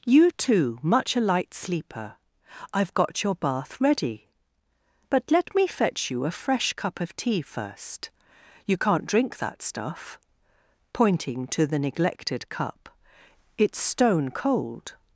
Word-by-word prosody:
You, 300 +8 +8
too, 165 - +2
much 235 - +2
a 245 - +2
light 180 -4 +1
sleeper. 150 - -4 0.6
I've 195 -2 0
got - - +1
your 200 -2 0
bath 140 - -4
ready; 130 - 0 0.8
but 265 0 +1
let 345 +5 +3
me 390 -1 +4
fetch - - -1
you 125 0 -3
a 155 - -1
fresh 260 +6 0
cup 200 -3 -6
of 175 0 -6
tea 215 -10 -1
first. 100 -6 -8 0.6
You 190 - +1
can't 205 +3 +1
drink 230 +5 +1
that - - -6
stuff," - - -6 0.7
pointing 160 - +1
to 160 +3 +1
the 150 +1 -1
neglected 150 +5 -2
cup." - - -7 0.7
It's 215 -2 +3
stone 175 - +5
cold." 270 - -3
185 Hz, 140 wpm, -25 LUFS, -, 0.8 s, You